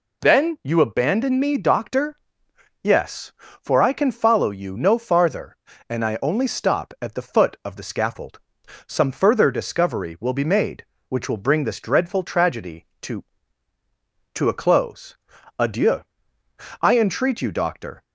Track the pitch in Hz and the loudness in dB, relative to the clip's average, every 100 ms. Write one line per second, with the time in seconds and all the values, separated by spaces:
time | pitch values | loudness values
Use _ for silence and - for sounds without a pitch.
0 | _ _ 139 226 330 311 131 165 127 123 | _ _ 4 4 2 -4 -2 2 2 2
1 | 127 208 269 254 285 285 160 151 226 262 | 0 0 0 0 0 0 0 0 0 -4
2 | 294 - _ _ _ _ _ _ 202 151 | -4 -10 _ _ _ _ _ _ 2 2
3 | 78 - - _ - - - 131 202 277 | 2 -14 -16 _ -20 -20 0 2 2 2
4 | 285 - 226 220 117 98 95 98 170 226 | -2 2 2 2 0 -4 -8 -2 0 0
5 | - 175 170 98 71 _ _ - _ 117 | 2 2 2 -2 -14 _ _ -20 _ -4
6 | 113 107 143 208 262 - 196 104 - - | -2 -2 -2 -2 -4 -2 -2 -2 -6 -10
7 | 120 - - 226 170 - 101 95 - - | -8 -8 -2 2 2 -2 -12 -12 -8 -4
8 | 110 - - - _ _ - - _ - | -4 -4 -14 -16 _ _ -20 -20 _ 0
9 | 139 - 196 226 151 117 - - 175 117 | 0 4 2 4 2 0 -6 -2 -2 -2
10 | 85 82 120 131 147 202 110 65 _ _ | -6 -4 -4 -2 0 0 0 -8 _ _
11 | _ 127 - 107 107 156 127 95 - 143 | _ -6 -4 -2 0 2 0 -6 0 0
12 | 170 190 180 175 175 120 90 80 _ _ | 2 -6 -2 0 0 -2 -10 -14 _ _
13 | - 107 _ _ _ _ _ _ _ _ | -10 -10 _ _ _ _ _ _ _ _
14 | _ _ _ - 123 - 175 160 76 - | _ _ _ -2 0 2 4 4 2 -10
15 | - _ _ - - - 117 104 208 - | -20 _ _ -20 -18 -4 -2 2 0 0
16 | - _ _ _ _ _ - - 170 240 | -8 _ _ _ _ _ -20 -2 2 2
17 | 208 - 262 233 113 90 82 - 76 - | 2 0 -2 -2 -4 -2 -4 -6 -14 -14
18 | _ | _